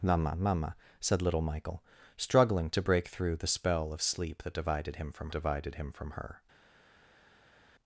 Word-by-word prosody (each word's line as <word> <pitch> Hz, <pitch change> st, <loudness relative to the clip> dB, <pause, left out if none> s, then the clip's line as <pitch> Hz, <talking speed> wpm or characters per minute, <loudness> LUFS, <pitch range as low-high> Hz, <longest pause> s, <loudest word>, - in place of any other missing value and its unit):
"Mamma, 85 Hz, -5 st, +3 dB
mamma," 90 Hz, -4 st, 0 dB, 0.2 s
said 95 Hz, -3 st, +2 dB
little 85 Hz, -3 st, +2 dB
Michael, 75 Hz, -1 st, -5 dB, 0.3 s
struggling 105 Hz, -11 st, +5 dB
to 100 Hz, -, +1 dB
break 90 Hz, -2 st, +3 dB
through 85 Hz, -3 st, -2 dB
the 95 Hz, +3 st, -6 dB
spell 80 Hz, -5 st, +2 dB
of 80 Hz, -, -8 dB
sleep 85 Hz, -3 st, 0 dB
that -, -, -7 dB
divided 75 Hz, -2 st, -3 dB
him 80 Hz, -3 st, -7 dB
from -, -, -10 dB
divided 70 Hz, -2 st, -3 dB
him 70 Hz, -3 st, -8 dB
from -, -, -10 dB
her. -, -, -11 dB
85 Hz, 160 wpm, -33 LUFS, 80-90 Hz, 0.3 s, struggling